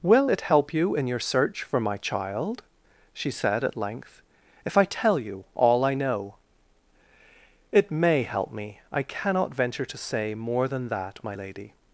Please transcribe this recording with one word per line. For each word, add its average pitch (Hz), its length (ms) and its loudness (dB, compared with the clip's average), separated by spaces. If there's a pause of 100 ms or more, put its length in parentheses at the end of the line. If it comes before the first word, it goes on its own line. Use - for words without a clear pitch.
"Will 247 280 6
it 214 140 0
help 147 320 4
you 170 200 0
in 135 140 0
your 123 120 -2
search - 440 0
for - 160 0
my 101 180 0
child," 104 640 -4 (520)
she - 180 -6
said, 113 320 0
at - 140 -2
length, 107 440 -8 (420)
"if - 140 0
I 196 60 6
tell 202 340 2
you 101 280 -6 (100)
all 120 280 6
I 135 120 2
know?" 110 400 -2 (1400)
"It 202 180 4
may 156 340 2
help 101 280 -4
me. 107 280 -10 (120)
I 143 100 -2
cannot 185 540 -2
venture 123 300 -2
to - 120 -12
say 107 380 -4
more 120 320 -2
than 127 220 -4
that, 98 340 -6
my 104 100 -6
lady." 101 440 -12 (180)